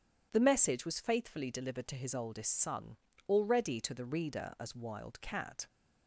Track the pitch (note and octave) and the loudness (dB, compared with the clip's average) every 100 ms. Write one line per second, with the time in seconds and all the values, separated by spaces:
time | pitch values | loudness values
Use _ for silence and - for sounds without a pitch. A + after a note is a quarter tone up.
0 | _ _ _ A3 C4 C4+ - B2 E3 - | _ _ _ 6 8 8 4 2 -2 -4
1 | - A#3 - - C3 B2 C3 B2+ B2 C3 | 0 0 0 -6 -4 -2 -4 -4 -6 -6
2 | B2+ C3 A2+ A2 G#2+ - E3+ A#2+ A2 A2 | -4 -4 -4 -4 -4 -2 -2 -4 -6 -16
3 | _ _ - G3+ G#3 A#3+ A3+ A2+ - B2+ | _ _ 4 4 6 2 2 -2 -4 -6
4 | B2 D#3 D#3 A2+ F#2 - A#2 B2 A#2 G#2 | -2 -2 -2 -4 -6 -8 -10 -8 -8 -8
5 | A#2 - - G3+ - - - _ _ _ | -10 -12 -8 -6 -8 -12 -14 _ _ _